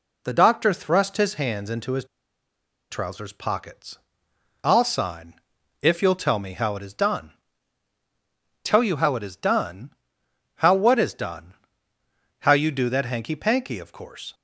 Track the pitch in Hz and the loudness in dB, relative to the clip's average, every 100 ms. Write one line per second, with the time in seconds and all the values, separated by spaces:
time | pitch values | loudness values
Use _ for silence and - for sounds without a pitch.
0 | _ _ - 117 196 240 214 180 - 175 | _ _ -4 4 4 4 0 -2 2 2
1 | 190 - 202 - 131 104 101 117 113 131 | 2 -2 -2 0 -4 -4 -4 -6 -2 -4
2 | 135 _ _ _ _ _ _ _ _ - | -6 _ _ _ _ _ _ _ _ -6
3 | 90 90 104 - - 95 - - - - | -6 -8 -14 -6 -4 -4 -8 -18 -20 -20
4 | _ _ _ _ _ _ 139 208 - - | _ _ _ _ _ _ 2 4 2 -2
5 | 95 82 82 _ _ _ _ _ 151 170 | -4 -6 -16 _ _ _ _ _ 0 2
6 | 190 185 - 107 98 90 110 101 98 - | 2 2 0 0 -2 -2 -2 -2 -8 -2
7 | 202 175 80 _ _ _ _ _ _ _ | 0 0 -8 _ _ _ _ _ _ _
8 | _ _ _ _ _ _ - 220 233 147 | _ _ _ _ _ _ 2 2 2 0
9 | 156 123 101 90 185 226 98 92 131 _ | 0 0 -6 -4 0 0 -2 -10 -16 _
10 | _ _ _ _ _ _ 165 190 214 240 | _ _ _ _ _ _ 4 6 4 4
11 | 139 - 98 82 85 - _ _ _ _ | 0 -2 -8 -8 -16 -20 _ _ _ _
12 | _ _ _ _ 147 143 156 135 123 131 | _ _ _ _ 4 4 2 0 0 0
13 | 123 120 113 160 208 254 254 104 85 - | -2 -6 -6 -2 0 0 -2 -8 -8 -14
14 | 90 - - - | -16 -14 -18 -16